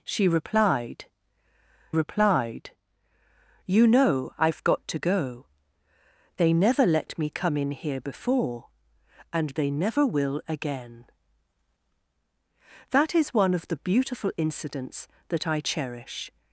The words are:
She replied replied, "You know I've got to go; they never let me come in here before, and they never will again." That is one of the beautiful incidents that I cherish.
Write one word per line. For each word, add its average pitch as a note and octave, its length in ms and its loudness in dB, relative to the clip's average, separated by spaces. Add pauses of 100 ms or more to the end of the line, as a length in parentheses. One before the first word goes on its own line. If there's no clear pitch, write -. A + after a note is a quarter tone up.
She - 240 0
replied E3 760 0 (840)
replied, D#3 800 0 (920)
"You A3 220 4
know G3+ 520 4
I've - 240 0
got - 260 0
to D#3 100 -4
go; C3+ 480 -2 (880)
they E3 160 4
never G#3+ 340 4
let D#3 320 0
me D3+ 100 -2
come D3+ 280 -2
in C#3+ 140 0
here C#3 300 -6
before, C#3+ 680 -4 (640)
and D#3 180 -2
they C#3+ 200 -2
never E3+ 340 0
will C#3+ 420 -2
again." B2+ 580 -8 (1900)
That D4 240 2
is D#4+ 180 2
one F#3+ 200 4
of F3 140 -2
the - 100 -2
beautiful G#3+ 600 -2
incidents D3+ 720 -6 (220)
that E3 180 -4
I D#3 140 -2
cherish. B2 720 -8 (220)